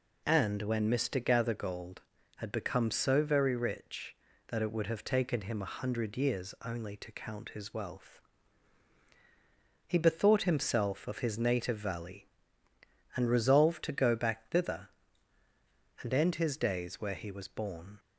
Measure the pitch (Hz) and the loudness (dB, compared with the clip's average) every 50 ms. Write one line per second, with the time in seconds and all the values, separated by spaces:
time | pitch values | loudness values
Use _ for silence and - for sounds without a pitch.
0 | _ _ _ _ _ - 160 156 117 101 104 101 107 104 110 110 107 107 120 117 | _ _ _ _ _ 2 4 4 4 2 0 -2 0 0 0 2 2 2 2 0
1 | - - - 131 117 - 123 120 113 117 110 - - 92 90 90 90 90 95 - | 0 -2 -2 -2 2 4 4 4 4 2 -2 -2 -2 -4 -4 -4 -6 -10 -12 -16
2 | _ _ _ _ _ _ _ - 117 104 - 117 - - - 123 117 110 - - | _ _ _ _ _ _ _ -8 -8 -4 -4 -4 -4 0 0 2 2 2 0 -2
3 | - 135 131 147 156 147 151 143 139 135 123 120 120 110 95 92 - _ - - | 0 2 2 2 2 2 2 2 4 2 0 0 0 -2 -2 -4 -10 _ -14 -12
4 | - - - _ _ _ _ _ _ - - 110 110 110 110 110 104 95 117 107 | -12 -14 -18 _ _ _ _ _ _ -6 -2 -2 0 0 0 -2 -2 -2 -4 -4
5 | - - 135 131 127 - 123 110 95 101 113 104 98 - - - - 131 123 117 | -2 0 0 0 2 2 -2 -4 -2 -4 -4 -4 -4 -6 -8 -4 -2 -2 0 0
6 | 113 104 104 127 139 139 107 92 92 101 - _ - 120 117 120 113 104 104 - | -2 -4 -2 0 0 0 0 -2 -6 -10 -12 _ -8 -6 -6 -6 -6 -8 -8 -10
7 | - - - - - - 110 104 - - - 107 101 - - 110 101 87 87 95 | -12 -14 -14 -10 -10 -8 -8 -8 -10 -10 -10 -10 -12 -8 -8 -6 -6 -6 -10 -12
8 | - - - - _ _ _ _ _ _ _ _ _ _ _ _ _ _ _ _ | -16 -20 -20 -20 _ _ _ _ _ _ _ _ _ _ _ _ _ _ _ _
9 | _ _ - _ _ - _ _ _ _ _ _ _ _ _ _ _ _ - 170 | _ _ -20 _ _ -20 _ _ _ _ _ _ _ _ _ _ _ _ 0 4
10 | 156 165 - - - 202 220 208 - 185 165 139 - - - 113 101 101 98 - | 4 4 4 6 4 4 6 6 4 0 0 0 0 0 2 2 2 0 -2 -4
11 | - 123 107 - - 117 104 110 117 120 123 123 - - 117 104 107 101 90 85 | -8 -10 -6 -2 -2 -2 0 0 2 2 2 2 0 -2 -4 -2 -2 -4 -4 -4
12 | 85 87 92 - - _ _ _ _ _ _ _ _ _ _ _ - _ _ _ | -8 -10 -12 -16 -18 _ _ _ _ _ _ _ _ _ _ _ -20 _ _ _
13 | _ _ - 127 123 117 120 123 110 127 135 147 151 165 170 - - - 143 - | _ _ -2 0 2 4 2 2 6 6 6 8 6 6 2 -2 -6 -6 -2 2
14 | 135 120 117 117 - 113 110 - _ _ - 180 180 - 82 82 98 - _ _ | 2 2 2 2 0 -2 -2 -4 _ _ 0 0 2 0 -6 -6 -8 -16 _ _
15 | _ _ _ _ _ _ _ _ _ _ _ _ _ _ _ _ _ _ _ - | _ _ _ _ _ _ _ _ _ _ _ _ _ _ _ _ _ _ _ -10
16 | - 120 123 135 160 180 170 - 165 151 139 - 123 107 95 90 87 85 - - | -4 0 2 4 4 2 2 0 -2 -2 0 0 0 0 0 -2 -4 -8 -8 -6
17 | 107 101 98 - - 104 92 98 95 - _ - 110 101 87 82 82 98 - - | -4 -4 -4 -4 -6 -8 -8 -8 -10 -8 _ -4 -4 -4 -4 -8 -10 -12 -16 -18
18 | _ _ _ | _ _ _